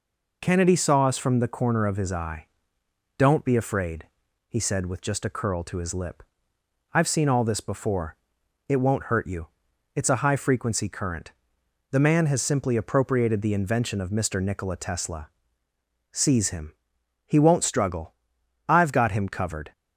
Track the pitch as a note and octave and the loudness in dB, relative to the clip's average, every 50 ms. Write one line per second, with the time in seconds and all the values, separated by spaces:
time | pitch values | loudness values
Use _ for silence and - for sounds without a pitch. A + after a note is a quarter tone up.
0 | _ _ _ _ _ _ _ _ - E3+ F3+ F#3 F#3 F3 F#3 - - - D3 C#3 | _ _ _ _ _ _ _ _ -2 2 2 4 6 4 4 4 4 2 4 4
1 | C3+ C3 B2+ - - C3+ B2+ A#2+ A#2+ A#2 - - B2+ A#2+ A#2 A2+ G#2+ G#2 G2 G2+ | 4 2 0 0 0 0 2 2 2 0 -2 -2 0 0 2 2 0 0 0 -2
2 | G2 F2+ F#2+ E2+ E2 D#2+ D#2+ D#2 - _ _ _ _ _ _ _ _ _ _ _ | -4 -4 -4 -4 -6 -6 -8 -10 -12 _ _ _ _ _ _ _ _ _ _ _
3 | _ _ _ - C3 C#3 D#3 D#3 - C3 B2 A#2 - - - G2 F#2 E2+ E2 D#2+ | _ _ _ 2 4 4 4 4 2 2 2 2 0 0 -2 -2 -2 -2 -6 -10
4 | - _ _ _ _ _ _ _ _ _ - A#2 - - G#2 F#2+ F2+ F2 F#2 - | -14 _ _ _ _ _ _ _ _ _ -6 -4 -2 -2 -2 -2 -2 -4 -8 -6
5 | - - G2+ - - G#2+ _ - - G#2 F#2 F2 E2+ - - F2+ E2+ E2 F2+ F#2 | -6 -6 -6 -4 -6 -6 _ -4 -4 -2 -2 -4 -6 -6 -6 -6 -6 -6 -6 -6
6 | F2+ E2 - _ - _ _ _ _ _ _ _ _ _ _ _ _ _ - E3 | -6 -8 -10 _ -20 _ _ _ _ _ _ _ _ _ _ _ _ _ 0 0
7 | E3+ - - E3 D3+ C#3+ B2+ B2 A#2 A2+ G#2+ - - - G2+ - - A2 G2+ F#2 | 0 2 0 0 2 2 2 2 2 0 -2 -2 -4 -8 -10 -4 -2 -2 -2 -2
8 | E2 D#2+ - _ _ _ _ _ _ _ _ _ _ - C#3 C3 B2+ C3 C3+ A#2 | -4 -6 -10 _ _ _ _ _ _ _ _ _ _ -2 0 2 2 2 0 0
9 | - - A#2 A2 - - F#2 E2+ E2 _ _ _ _ _ _ _ _ _ _ D3 | 0 0 0 0 0 -2 -8 -8 -8 _ _ _ _ _ _ _ _ _ _ -4
10 | - - C3+ A2+ C#3+ C#3+ C#3+ C3+ - - C3 A#2+ - A#2+ G#2 - - F#2+ - - | 0 0 0 2 2 0 0 0 2 0 0 2 0 -2 -2 -2 -4 -6 -6 -6
11 | G#2+ F#2 E2+ D#2 - - _ _ _ _ _ _ _ _ _ _ _ _ - C3+ | -6 -6 -6 -8 -10 -16 _ _ _ _ _ _ _ _ _ _ _ _ 0 2
12 | C#3+ D3+ D#3+ E3+ E3 D3 C#3+ B2 - - D3 C#3 - C3+ A#2+ A2 G2+ - - C3+ | 2 4 2 2 2 0 0 -2 0 -2 -2 -2 0 0 0 0 -2 0 0 0
13 | C3 - C3 B2 A#2+ A2+ A2 G2+ G#2 G#2+ G#2 G2 G2 F#2 A2+ A#2+ A#2 - - G2+ | 0 2 0 0 2 2 0 0 0 -2 0 0 0 0 0 -2 -2 -2 -4 -6
14 | F#2 F2+ G#2 G#2+ A2 - - F#2+ F#2 G2+ G2 - G2+ F#2+ F2 - - - F2+ E2+ | -4 -4 -2 -2 -2 -2 -2 -2 -2 -2 -4 -4 -6 -6 -6 -6 -6 -6 -6 -6
15 | - - E2+ D#2 D2+ _ _ _ _ _ _ _ _ _ _ _ _ _ _ _ | -6 -8 -8 -12 -12 _ _ _ _ _ _ _ _ _ _ _ _ _ _ _
16 | _ _ _ - - D#3 C3+ A#2 G2 - - E2 D#2 D#2 _ _ _ _ _ _ | _ _ _ -2 2 2 4 2 2 0 -4 -8 -10 -12 _ _ _ _ _ _
17 | _ _ _ _ _ _ - D3+ D3 E3 F3 E3 - - - B2+ G#2 F#2 F2 E2 | _ _ _ _ _ _ 2 4 6 6 4 4 0 -2 0 0 0 0 -2 -6
18 | D#2+ - _ _ _ _ _ _ _ _ _ _ _ - D#3 E3+ F3 D3+ C3 C3+ | -10 -12 _ _ _ _ _ _ _ _ _ _ _ 4 4 4 4 4 2 2
19 | A#2+ A2 G2+ A#2 G2 F#2+ - - F#2+ E2+ D#2+ D#2 D2+ - _ _ _ _ _ | 2 2 0 -2 -2 -4 -4 -6 -6 -4 -4 -8 -10 -12 _ _ _ _ _